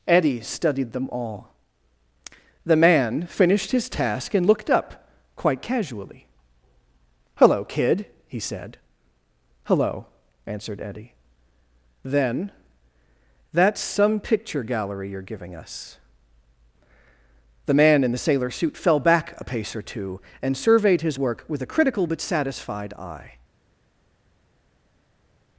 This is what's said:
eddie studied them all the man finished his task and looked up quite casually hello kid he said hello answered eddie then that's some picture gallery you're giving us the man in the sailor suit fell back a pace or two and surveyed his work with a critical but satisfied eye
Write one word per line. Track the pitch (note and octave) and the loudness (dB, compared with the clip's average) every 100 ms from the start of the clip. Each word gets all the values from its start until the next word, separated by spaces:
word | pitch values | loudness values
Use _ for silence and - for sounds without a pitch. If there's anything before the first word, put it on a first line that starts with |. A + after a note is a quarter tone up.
| - | 4
eddie | F3 D#3+ B2 | 4 4 -2
studied | - - E3+ C3+ A#2+ | -8 -2 -2 0 -4
them | B2 C3 | -4 -6
all | B2 A#2 G#2+ - _ _ _ _ _ _ _ - - _ _ | -6 -6 -8 -14 _ _ _ _ _ _ _ -20 -20 _ _
the | D#3+ | 2
man | D#3+ E3+ D#3+ A#2 B2+ F3 | 6 6 6 2 -2 -6
finished | - F3 G3+ - | 2 4 4 0
his | B3+ - | -2 -2
task | - B2 A2 - | -4 -2 -2 -2
and | F#3+ F3+ | 0 2
looked | G#3+ - | 2 2
up | G#3 - - _ _ _ - | 0 0 -18 _ _ _ -2
quite | D#3+ C3 | -2 -2
casually | - B3+ F3+ G#2+ F#2+ - _ _ _ _ _ _ _ _ _ _ _ - | -2 -4 -4 -8 -12 -16 _ _ _ _ _ _ _ _ _ _ _ 4
hello | A#3 A2 | 4 4
kid | G#2 - B2 F3+ G3+ _ _ | -2 0 2 2 -2 _ _
he | A#2+ | -10
said | - G2 G#2+ - _ _ _ _ _ _ _ _ | -8 -8 -10 -16 _ _ _ _ _ _ _ _
hello | - E3 A#2 F#2+ - _ _ _ - | -2 0 0 -4 -12 _ _ _ -10
answered | G#2 - G2+ | -10 -8 -10
eddie | G#2 - A2+ _ _ _ _ _ _ _ _ _ | -10 -12 -16 _ _ _ _ _ _ _ _ _
then | C3+ C#3+ B2+ B2 G3 - _ _ _ _ _ _ _ _ _ | -2 0 0 -2 -6 -12 _ _ _ _ _ _ _ _ _
that's | D#3+ F#3+ G#3 | 2 2 2
some | - - G#3 G#3+ | -6 2 2 2
picture | - A3+ - D3 | 0 -2 0 -6
gallery | A2+ A#2 G2+ G2 G2 | -2 -2 -2 -4 -6
you're | G2 | -8
giving | F#2+ G#2 F2+ | -8 -10 -10
us | E2+ - - - - _ _ _ _ _ _ _ _ _ _ _ _ _ _ _ _ | -12 -14 -16 -16 -20 _ _ _ _ _ _ _ _ _ _ _ _ _ _ _ _
the | - | 0
man | C#3 D#3 D3 | 4 6 6
in | B2+ | 2
the | B2+ | 0
sailor | - C#3 B2 | 0 0 0
suit | - D#3 - | -2 -4 0
fell | F3+ D3 | 2 4
back | E3 E3 - - | 4 2 0 -14
a | |
pace | - B2 G2+ | -6 -6 -6
or | A2+ | -8
two | - A#2 G2 F#2 - - | -8 -8 -8 -8 -14 -6
and | C3 C3+ | -4 0
surveyed | A3+ A3+ G3+ F3+ | 4 6 6 2
his | D#3+ C3 | 0 0
work | C3 A#2 - | -2 -2 -6
with | C#3+ | -6
a | B2 | -2
critical | - B3+ G#3 | 2 2 2
but | E3+ D#3+ | -2 -4
satisfied | - E3 C#3 C3 - G#2 G2+ | -2 -2 -2 -6 -8 -8 -8
eye | - F2+ E2 - - _ _ _ _ _ _ _ _ _ _ _ _ _ _ _ _ _ _ _ _ _ | -10 -12 -12 -16 -20 _ _ _ _ _ _ _ _ _ _ _ _ _ _ _ _ _ _ _ _ _